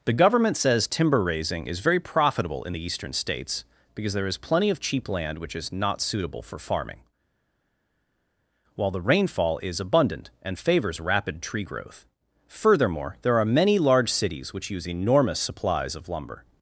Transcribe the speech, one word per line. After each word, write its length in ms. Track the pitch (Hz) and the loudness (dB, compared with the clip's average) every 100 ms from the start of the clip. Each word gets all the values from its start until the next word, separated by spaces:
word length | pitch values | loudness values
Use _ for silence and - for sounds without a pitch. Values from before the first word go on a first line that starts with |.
The 80 | - | 0
Government 440 | 117 185 240 226 165 | 6 6 6 2 2
says 300 | 135 117 - | 2 2 0
timber 340 | - 160 135 | 0 2 4
raising 460 | 87 80 80 85 65 | 2 -2 -4 -6 -6
is 120 | 87 | -2
very 200 | 139 175 | 0 0
profitable 640 | - 160 147 127 85 69 | 0 0 2 0 -4 -6
in 100 | 87 | -6
the 100 | 87 | -6
Eastern 300 | 85 - 67 | -6 -8 -6
States 540 | 67 - 64 67 - - _ _ | -6 -4 -6 -6 -10 -12 _ _
because 200 | - 107 | -8 -4
there 120 | 98 98 | -2 -4
is 120 | 92 | -6
plenty 320 | - 165 208 | 0 0 2
of 100 | 170 | -2
cheap 300 | - 135 - | -2 -4 -2
land 280 | 92 78 78 | -4 -4 -6
which 160 | 80 | -8
is 200 | - 76 | -8 -8
not 260 | 92 101 - | -4 -2 -2
suitable 420 | - 110 85 62 | -4 -4 -4 -8
for 160 | - - | -12 -14
farming, 420 | - 92 58 50 _ _ _ _ _ _ _ _ _ _ _ _ _ _ _ _ _ - | -4 -4 -4 -14 _ _ _ _ _ _ _ _ _ _ _ _ _ _ _ _ _ -2
while 160 | 98 | -2
the 100 | 90 | 0
rainfall 580 | 90 180 190 - 82 80 | 2 2 2 0 0 0
is 220 | 92 85 | -4 -6
abundant 480 | 95 165 123 76 - _ | 2 4 4 -2 -12 _
and 160 | 92 92 | -10 -4
favors 440 | - 175 104 80 | 0 0 0 -6
rapid 400 | 82 101 95 80 | 0 0 -2 -8
tree 240 | - 110 82 | -8 -6 -6
growth. 400 | 62 50 - _ _ _ _ _ | -10 -12 -20 _ _ _ _ _
Furthermore, 680 | - 220 185 110 78 71 - | 0 4 6 4 0 -6 -2
there 140 | 123 117 | 2 2
are 60 | |
many 340 | 110 131 196 208 | 4 4 4 4
large 320 | 143 127 117 | 6 4 4
cities 440 | - 98 76 - | 0 -2 -4 -8
which 160 | 95 - | -10 -6
use 180 | 92 85 | -6 -4
enormous 540 | 87 101 139 117 78 | -2 4 4 4 0
supplies 540 | - - 98 78 67 87 | -6 -2 0 0 -2 -8
of 120 | 85 | -8
lumber. 380 | 82 64 57 _ _ | -8 -8 -14 _ _